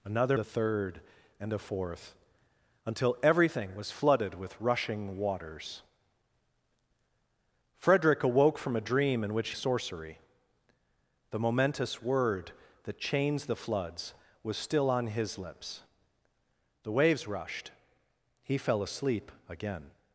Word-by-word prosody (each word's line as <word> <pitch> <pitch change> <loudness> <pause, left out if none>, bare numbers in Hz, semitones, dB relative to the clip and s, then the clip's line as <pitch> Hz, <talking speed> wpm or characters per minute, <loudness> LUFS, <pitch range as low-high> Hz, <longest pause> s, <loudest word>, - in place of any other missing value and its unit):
Another 125 +6 +2
a 110 - -2
third 105 -8 -2 0.4
and 105 +2 -6
a 105 - -1
fourth, 95 -4 -7 0.7
until 120 +2 0
everything 155 - +5
was 105 0 -7
flooded 135 -10 +3
with 95 +2 -12
rushing 110 -5 -1
waters. 85 -7 -5 1.9
Frederick 160 -6 +5
awoke 140 +4 +6
from 125 -4 -2
a - - 0
dream 125 0 +2
in 105 - -4
which 115 +1 -1
sorcery. 85 - -3 1.1
The 110 - -4
momentous 125 +2 +1
word 115 -9 0 0.3
that - - -9
chains 145 0 0
the 115 - -2
floods 85 -6 -5 0.3
was 110 -2 -4
still 145 -4 +1
on 125 -2 +1
his 110 -3 -3
lips. 90 -3 -10 1.0
The 105 - -7
waves 145 +1 +4
rushed. 100 -2 -7 0.7
He 135 0 -1
fell 105 -5 0
asleep 120 +2 -2 0.2
again. 95 -9 -8
115 Hz, 120 wpm, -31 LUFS, 100-135 Hz, 1.9 s, awoke